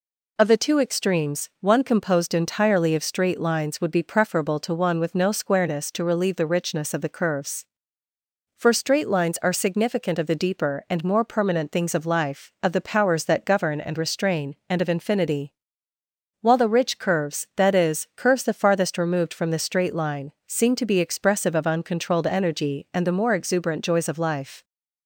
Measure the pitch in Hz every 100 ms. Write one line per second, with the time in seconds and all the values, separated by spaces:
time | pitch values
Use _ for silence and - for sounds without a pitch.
0 | _ _ _ - 214 220 - 302 262 -
1 | 196 175 147 147 - _ 185 233 262 220
2 | - 180 175 170 165 - 214 190 165 156
3 | - - 185 - 165 160 151 - 170 170
4 | 165 220 214 165 156 151 - 165 180 165
5 | 165 180 190 214 - 190 170 147 - -
6 | 170 175 190 180 156 175 - 156 151 151
7 | 156 - 170 143 143 - - _ _ _
8 | _ _ _ _ _ _ 233 233 - 285
9 | 302 190 170 170 180 180 202 196 233 247
10 | - 170 156 156 185 190 147 139 - 175
11 | 170 208 226 - 202 170 151 180 170 170
12 | 156 165 147 139 - _ 190 180 - 214
13 | 202 165 - 160 - 196 165 151 - 156
14 | 160 - 196 165 139 - _ 180 180 170
15 | - 208 160 143 143 _ _ _ _ _
16 | _ _ _ _ 220 247 226 226 262 -
17 | - 165 147 - - - 196 190 165 151
18 | - - 247 262 - - 202 196 180 -
19 | 175 180 170 - 165 160 - 185 180 165
20 | 156 143 139 _ _ - 233 254 214 185
21 | 170 - 196 202 185 160 160 160 - 170
22 | - 170 160 185 185 151 147 139 - 180
23 | 175 180 233 190 - 180 170 151 - 170
24 | 165 151 165 147 135 - _ _ _ _